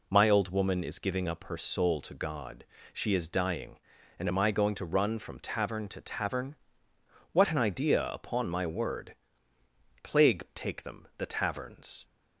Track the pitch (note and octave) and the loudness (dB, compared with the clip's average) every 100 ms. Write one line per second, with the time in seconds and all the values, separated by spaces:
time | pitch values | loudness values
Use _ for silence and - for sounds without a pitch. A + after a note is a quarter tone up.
0 | _ G2+ G#2+ G#2 F2 F#2+ F#2+ F#2 D2+ - | _ 4 6 6 4 2 2 0 -2 -2
1 | G2 F2+ F2+ E2 - E2+ - - F2+ D#2 | -2 0 -2 -4 -6 -6 -4 0 2 2
2 | - C#2 D#2 D2+ B1 A#1 - - - - | -4 -6 -6 -6 -10 -12 -18 -20 -14 -6
3 | G#2+ F#2+ D#2+ F#2+ F#2 E2 A#1 G#1+ _ - | 0 0 0 0 0 -2 -6 -14 _ -20
4 | - - F#2+ F#2 G#2 G#2 G#2 G#2 F2 F#2+ | -20 -4 -2 2 2 4 0 0 0 0
5 | G#2 A2+ - C2+ - A2+ G2+ A2 G#2 - | 0 -2 -8 -12 -6 -4 -2 -4 -6 -10
6 | - - G#2 B2+ C3 D#3 _ _ _ _ | -10 -4 -2 -2 -4 -10 _ _ _ _
7 | _ - _ E3 F#3+ D#3 A2+ F#2 D3+ G2 | _ -20 _ 2 4 4 2 2 2 2
8 | C2+ - - B2 A2 F2 F2 F2 A2 B1 | 2 -6 -4 -4 -2 -2 -2 -2 -4 -4
9 | - - _ _ _ _ _ _ _ _ | -10 -20 _ _ _ _ _ _ _ _
10 | - D3 D3 F#2 - - A2 - - G#1+ | -2 6 6 6 -6 -6 -6 -6 -10 -12
11 | - - F#2+ - F2+ D2 B1+ - - - | -18 -8 -6 -2 -2 -2 -10 -12 -12 -12
12 | - _ _ _ | -14 _ _ _